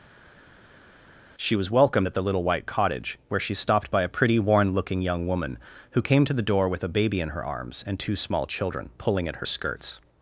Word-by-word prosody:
She 115 - +2
was 95 -3 -1
welcomed 120 -5 +5
at 90 - -4
the 95 - -1
little 95 -2 -1
white 90 -2 0
cottage - - -2
where - - -1
she - - -2
stopped 105 -1 +2
by 100 -3 +3
a 90 - -2
pretty, 115 +2 +3
worn 105 -2 +4
looking 95 -1 -2
young 90 -1 -2
woman, 80 -9 -3 0.3
who - - +2
came 140 +1 +5
to 145 - -1
the 125 - 0
door 100 -3 +2
with 90 0 -5
a - - -3
baby 105 +2 +1
in 80 -2 -4
her - - -7
arms 60 0 -5
and 100 -1 -5
two 105 - -2
small 95 - +1
children - - -4
pulling 90 +3 -1
at 75 - -6
her - - -7
skirts. - - -2
95 Hz, 215 wpm, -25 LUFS, 90-105 Hz, 0.3 s, welcomed